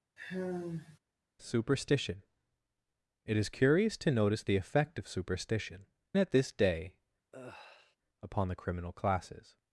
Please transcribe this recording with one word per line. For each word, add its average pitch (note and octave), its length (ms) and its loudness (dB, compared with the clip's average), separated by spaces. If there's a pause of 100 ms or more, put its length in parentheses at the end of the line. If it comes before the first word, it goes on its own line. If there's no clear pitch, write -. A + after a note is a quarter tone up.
(1400)
SUPERSTITION, B2 800 -2 (1000)
It G#2+ 120 0
is G#2+ 120 2
curious E3 500 4
to - 120 0
notice G#2+ 320 2
the G2 140 2
effect D3 420 0
of G#2 100 -10
superstition, F#2+ 800 -6 (300)
at G3 140 2
this C3+ 220 4
day, F#2 460 0 (1200)
upon G2 260 -2
the F2+ 80 -4
criminal F2 380 -6
classes. - 640 -4 (160)